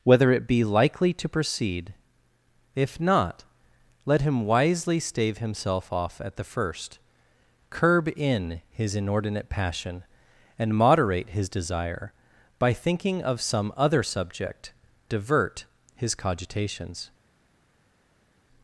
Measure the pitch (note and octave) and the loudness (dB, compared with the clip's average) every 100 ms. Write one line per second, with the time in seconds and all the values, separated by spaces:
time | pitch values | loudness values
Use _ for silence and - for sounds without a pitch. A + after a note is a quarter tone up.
0 | B2+ B2+ C3 A#2+ A#2 A#2+ A2 G#2 C#3+ - | 8 8 8 4 2 2 4 4 2 2
1 | F3+ E3+ D#3+ D#3+ D3 - G#2+ F2 F2+ - | 0 0 -4 -4 -4 -2 -2 -4 -8 -18
2 | _ _ _ _ _ _ _ - C3+ - | _ _ _ _ _ _ _ -4 -4 -2
3 | E3+ F#3+ F2 - - _ _ _ _ _ | 2 2 2 -6 -20 _ _ _ _ _
4 | - D3 D3 B2+ G#2 A#2 D3+ F3 E3+ E3 | 0 2 2 0 2 4 4 0 0 -2
5 | - - A2 G#2 A2+ G#2 G2+ F#2 - F2+ | -2 -2 -2 0 -6 -4 -2 -2 -2 -4
6 | F2 - G2+ - G2+ - F#2 - - - | -4 -6 -10 -10 -8 -4 -4 -6 -14 -18
7 | _ _ _ _ _ _ _ - E3 F3 | _ _ _ _ _ _ _ 0 4 4
8 | D#3 - C#3+ A#2 F2 E2 _ - G#2+ G#2 | 0 -2 0 0 -2 -8 _ -4 -2 -2
9 | G2+ G#2 G#2 G#2 - - F2+ - F#2 F2+ | 0 0 -2 -6 -6 -4 -2 -4 -8 -12
10 | - _ _ _ _ - A2+ G#2+ A#2 D#3+ | -16 _ _ _ _ -4 0 4 6 6
11 | A2+ F2+ - F2+ F#2 G2 E2 E2+ E2+ E2+ | 4 0 -2 -4 -2 -4 -4 -4 -4 -8
12 | G2+ _ _ _ _ _ B2 A#2 E3+ F3 | -12 _ _ _ _ _ 0 2 -2 -2
13 | G3 F#3 D3 A#2+ - A2 G#2 - D3 D3+ | -2 -2 -2 -2 -2 -2 -2 0 2 2
14 | G#2 G2+ F2 - F#2 - - _ _ _ | 0 -4 -6 -6 -10 -10 -20 _ _ _
15 | _ A2 G#2+ D3 G2 - - _ _ _ | _ -6 0 0 0 -6 -20 _ _ _
16 | A#2 - F#2+ F2 F#2 G#2+ G#2 - F2 F2+ | -6 -4 -4 -4 -6 -6 -6 -6 -12 -14
17 | - _ _ _ _ _ _ _ _ _ | -16 _ _ _ _ _ _ _ _ _
18 | _ _ _ _ _ _ | _ _ _ _ _ _